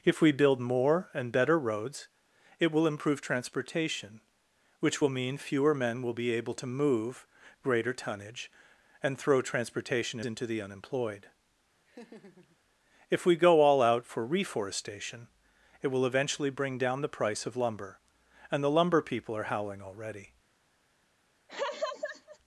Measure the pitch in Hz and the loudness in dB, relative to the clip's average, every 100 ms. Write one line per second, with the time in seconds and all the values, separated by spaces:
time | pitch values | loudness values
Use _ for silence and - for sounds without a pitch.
0 | - 160 160 135 143 127 120 127 135 170 | 2 6 4 6 4 4 0 2 2 2
1 | 185 151 123 127 127 165 120 107 120 147 | 0 -8 -2 2 4 2 2 -4 -6 -12
2 | - _ _ _ _ _ 165 151 160 151 | -18 _ _ _ _ _ 2 4 2 0
3 | 156 139 - 127 123 135 123 165 160 - | -2 -2 -2 -4 -4 -8 -4 -4 -4 -6
4 | 101 110 _ _ _ _ _ _ 156 - | -10 -20 _ _ _ _ _ _ -2 2
5 | 143 131 127 143 - 143 147 143 120 120 | 0 2 -4 -6 -2 2 2 2 0 -2
6 | 120 117 120 117 113 117 131 131 147 117 | -4 -2 -2 -2 -4 -8 -8 0 2 2
7 | 113 131 - _ - _ 135 120 117 123 | 0 -10 -20 _ -20 _ 0 0 0 -4
8 | - 101 101 120 - _ - _ _ _ | -8 -8 -12 -14 -16 _ -20 _ _ _
9 | 143 135 - 131 123 135 117 123 - 123 | -6 -2 2 2 2 -4 -4 -8 -2 -2
10 | 113 120 113 110 117 110 98 98 - 131 | -2 -6 -8 -6 -6 -6 -6 -14 -8 -4
11 | 113 101 - _ _ _ _ _ _ - | -4 -8 -18 _ _ _ _ _ _ -20
12 | 220 220 196 185 _ _ _ _ _ _ | -20 -20 -20 -20 _ _ _ _ _ _
13 | _ 175 185 170 175 165 143 139 117 120 | _ 2 4 6 8 8 8 8 6 4
14 | - - 117 185 185 123 98 - - 101 | 0 -6 -2 -2 -2 -4 -4 -6 -10 -12
15 | - 117 120 _ _ _ _ _ 143 131 | -12 -12 -20 _ _ _ _ _ -2 0
16 | 131 131 143 - 143 131 139 127 127 131 | 2 2 0 -2 -4 -2 -6 -2 -2 -2
17 | 147 - 110 107 131 117 120 104 98 - | -6 -2 -2 -2 -6 -2 -2 -2 -14 -16
18 | _ _ _ _ - 151 143 156 175 165 | _ _ _ _ -6 -2 2 2 4 2
19 | - 117 - 107 104 113 104 98 98 98 | 2 -6 -6 -8 -4 -4 -6 -10 -14 -12
20 | 110 101 98 _ _ _ _ _ _ _ | -12 -12 -18 _ _ _ _ _ _ _
21 | _ _ _ _ _ - 539 - - - | _ _ _ _ _ -8 -8 -6 -8 -6
22 | - - _ 605 | -10 -12 _ -20